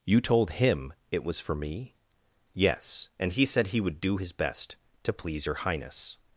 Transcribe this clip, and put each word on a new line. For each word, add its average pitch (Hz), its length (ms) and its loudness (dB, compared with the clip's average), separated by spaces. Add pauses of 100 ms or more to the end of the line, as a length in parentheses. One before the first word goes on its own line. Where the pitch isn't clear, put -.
"You - 160 6
told 117 300 4
him 80 420 2 (180)
it 87 120 -2
was 82 160 -2
for - 160 -4
me?" 76 380 -8 (600)
"Yes, - 560 0 (100)
and 92 140 0
he 131 120 4
said 120 220 2
he 110 140 0
would 85 180 -2
do 98 180 0
his 92 160 -6
best - 440 -6 (280)
to - 80 2
please 78 340 -6
your 76 100 -2
highness." - 600 -6 (200)